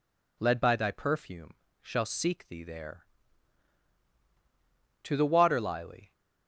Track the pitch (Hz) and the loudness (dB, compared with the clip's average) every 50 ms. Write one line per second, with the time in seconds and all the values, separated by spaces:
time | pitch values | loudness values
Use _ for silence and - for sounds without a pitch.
0 | _ _ _ _ _ _ _ _ 113 120 123 120 - 123 120 110 110 104 - - | _ _ _ _ _ _ _ _ 2 2 2 4 4 2 2 2 0 -4 -4 -2
1 | - 143 156 - - - 92 85 80 78 - _ _ _ _ _ _ - - 127 | -2 -2 -2 -2 -4 -12 -12 -12 -12 -16 -20 _ _ _ _ _ _ -4 -2 -2
2 | 110 - - - - 175 175 _ - _ 87 85 82 85 82 82 78 76 82 87 | -2 -2 -4 -2 -2 -2 -2 _ -10 _ -12 -12 -10 -10 -10 -10 -10 -12 -12 -14
3 | _ _ _ _ _ _ _ _ _ _ _ _ _ _ _ _ _ _ _ _ | _ _ _ _ _ _ _ _ _ _ _ _ _ _ _ _ _ _ _ _
4 | _ _ _ _ _ _ _ _ _ _ _ _ _ _ _ _ _ _ _ _ | _ _ _ _ _ _ _ _ _ _ _ _ _ _ _ _ _ _ _ _
5 | - - 147 139 151 143 160 170 175 170 151 123 110 95 85 82 85 - - - | -4 -2 2 2 2 4 6 6 6 6 4 0 -2 -2 -4 -6 -8 -12 -14 -18
6 | 101 _ _ _ _ _ _ _ _ | -20 _ _ _ _ _ _ _ _